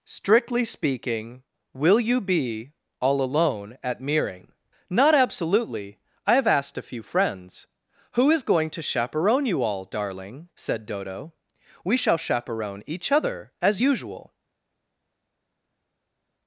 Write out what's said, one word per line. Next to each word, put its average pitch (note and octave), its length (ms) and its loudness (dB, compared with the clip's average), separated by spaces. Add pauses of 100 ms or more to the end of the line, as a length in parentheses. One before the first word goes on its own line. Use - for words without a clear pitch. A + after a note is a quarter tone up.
"Strictly A#3+ 600 0
speaking, B2 760 -4 (320)
will E3 240 4
you A#3+ 220 0
be C#3 500 -2 (280)
all C#3 220 2
alone B2+ 640 0
at A#2+ 180 -4
Meering?" C3 500 -2 (380)
"Not C4 240 4
absolutely. E3+ 880 0 (260)
I G#3 80 4
have B3 140 2
asked D3 280 0
a - 140 -8
few A#2 140 -8
friends." G#2+ 640 -2 (460)
"Who C4+ 180 4
is D#4 100 2
going D#3+ 300 2
to E3 100 -8
chaperone E3+ 640 0
you F3 160 2
all, G2+ 240 0
darling?" G#2 720 -6
said A2+ 320 -4
Dodo. G2+ 460 -6 (520)
"We A3 120 2
shall G3 200 2
chaperone A2+ 680 -2
each E3+ 240 -4
other, B2 400 0 (100)
as F#3+ 220 2
usual." D3+ 520 0 (2250)